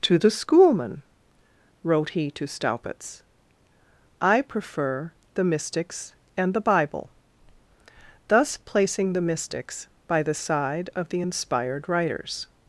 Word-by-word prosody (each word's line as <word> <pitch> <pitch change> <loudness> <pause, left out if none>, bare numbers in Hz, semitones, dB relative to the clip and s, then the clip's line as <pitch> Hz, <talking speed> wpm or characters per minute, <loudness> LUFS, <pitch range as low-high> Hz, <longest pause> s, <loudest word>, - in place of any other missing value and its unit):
"To 175 - +6
the 215 +5 +5
schoolmen," 330 +11 +5 0.8
wrote 160 -3 +2
he 155 -5 -3
to 145 0 -7
Staupitz, - - -5 1.0
"I 210 +7 +6
prefer 155 - -5 0.2
the 190 - +1
Mystics 165 -1 -3 0.2
and 185 0 +1
the 225 - 0
Bible;" 185 -9 +1 1.2
thus 240 +8 +4
placing 195 -2 0
the 180 - 0
Mystics 165 -2 -5 0.2
by 160 -2 +2
the 155 0 -1
side 155 +2 -2
of 180 -3 -4
the 180 - -2
inspired 140 -5 -3
writers. 175 -2 -2
175 Hz, 120 wpm, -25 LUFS, 155-195 Hz, 1.2 s, To